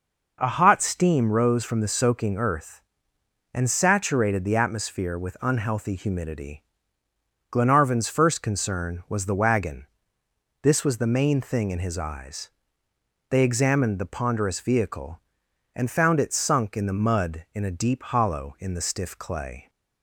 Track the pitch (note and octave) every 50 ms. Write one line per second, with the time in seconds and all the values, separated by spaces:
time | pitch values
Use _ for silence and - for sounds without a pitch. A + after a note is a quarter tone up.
0 | _ _ _ _ _ _ _ - C#3+ B2 A2 C3 F3 G3 G3+ - - - - -
1 | F#3 F3+ E3+ C#3 A#2 A2 G#2+ A2+ A#2+ A#2+ A#2+ A#2+ A#2 - A#2+ A2+ G#2+ G#2 - -
2 | B2+ A#2+ A#2 - A#2 G#2 G2 F#2+ A#2+ A2 E2+ D#2 - - - - _ _ _ _
3 | _ _ _ _ _ _ _ _ _ _ - B2 B2+ A#2+ - - F#3 F3+ G3 G3+
4 | - - D3 B2+ A2 G#2 G2 G2 F#2 G2+ G#2+ A2 A#2+ G2+ A2 G#2+ - - - -
5 | F#2+ F2 F2 F2 F2+ F#2 - - - B2+ B2+ A#2+ G2+ A#2 A2 G#2+ - G#2+ G2 F2+
6 | - G#2+ F#2 F2 E2 D#2+ D#2 D2 C#2+ C#2+ C#2+ - _ _ _ _ _ _ _ _
7 | _ _ _ _ _ _ _ _ _ _ - B2 A#2+ B2+ C#3 D3 D3 B2+ B2+ A#2
8 | A2 - - - D#3 E3+ - - - A2+ G#2 F#2 - G#2 G2 F2+ F2 E2+ F2 F2+
9 | - _ G2+ G#2 F#2 G2 G2+ F#2 G#2+ A2+ A2+ G#2+ F2 E2 C#2+ C2 C#2 _ _ _
10 | _ _ _ _ _ _ _ _ _ _ _ _ - C3+ D3+ - - D3 B2 G#2+
11 | B2 A#2 A#2+ B2+ C#3 D3 D3 C3+ B2+ - - A#2+ G#2+ G2 F#2 F2 F#2 F2+ E2 F2
12 | D#2+ D2+ D2 C2+ C2 C2+ - - - - _ _ _ _ _ _ _ _ _ _
13 | _ _ _ _ _ _ C3 C3 C3 B2 B2 A2 C3+ C3+ C#3 C#3+ C3 A2+ G2+ F#2
14 | G2 - - - B2 A#2+ A#2 G#2+ G#2+ G2 F2 - - A#2+ B2 B2 G2+ - - D#2+
15 | C#2 D2 E2 - _ _ _ _ _ _ _ _ _ _ _ - B2+ A#2+ - F3+
16 | E3 E3 E3 D3 B2 - - - - - D#3 C3 A2 G2 - A2 G2+ G2 F#2+ G2+
17 | G#2+ A2+ A#2 G#2 F2+ E2+ D#2+ E2 - _ _ G#2 G2+ G2 F2 - A2+ A#2+ - -
18 | - - - B2 A2+ G2+ D#2+ C#2+ C2+ C#2+ - _ F#2 F#2+ F2+ E2+ - - - -
19 | F#2 - - _ - - F#2 D#2 C#2 C2 B1+ C2 - _ _ _ _ _ _ _